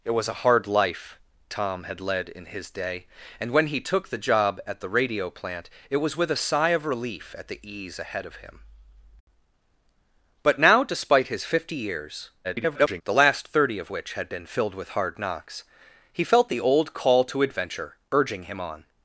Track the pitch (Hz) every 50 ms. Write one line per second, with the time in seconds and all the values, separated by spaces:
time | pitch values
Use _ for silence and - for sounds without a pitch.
0 | _ 117 117 113 107 110 107 - - 123 120 113 98 101 101 104 98 92 82 -
1 | - - - _ _ _ _ _ _ _ - 113 104 98 95 90 90 - 95 87
2 | 92 95 95 92 90 87 - 90 87 82 98 98 87 - _ 98 90 92 90 90
3 | - _ _ - - - - - 113 120 123 151 156 151 151 - - - 185 196
4 | 185 - - 113 104 131 113 110 104 101 95 95 - - 101 _ - 92 101 120
5 | 131 123 113 101 92 90 _ - - 92 90 85 85 - - - - - 139 143
6 | 151 151 135 156 175 156 147 - - - 160 143 156 170 170 160 147 156 131 117
7 | 120 123 101 78 - - - - - - 104 - - 104 104 104 95 90 85 -
8 | - - - 101 92 85 - - - - - - - - - - - - - -
9 | - - - - _ _ _ _ _ _ _ _ _ _ _ _ _ _ _ _
10 | _ _ _ _ _ _ _ _ _ 147 139 135 156 175 208 247 277 - 170 -
11 | - - 147 135 127 - 123 98 - - - 165 - - 165 139 110 101 87 76
12 | 76 76 - - - - _ _ _ 92 90 - 110 165 143 127 117 - 98 85
13 | _ - 101 131 143 143 139 - - - - 156 143 131 110 95 82 - 98 85
14 | - - - 101 90 80 - 87 87 - - 131 113 104 92 95 87 - - 107
15 | 95 87 82 - 104 95 85 76 - - - - - _ _ _ - - _ _
16 | _ _ _ - 170 - 233 240 240 - - 120 95 127 135 151 160 - _ -
17 | - 135 127 127 127 - - 135 139 131 - 95 90 87 - - 80 76 - _
18 | _ _ - 143 139 120 110 92 87 - 101 95 90 82 78 76 78 _ _ _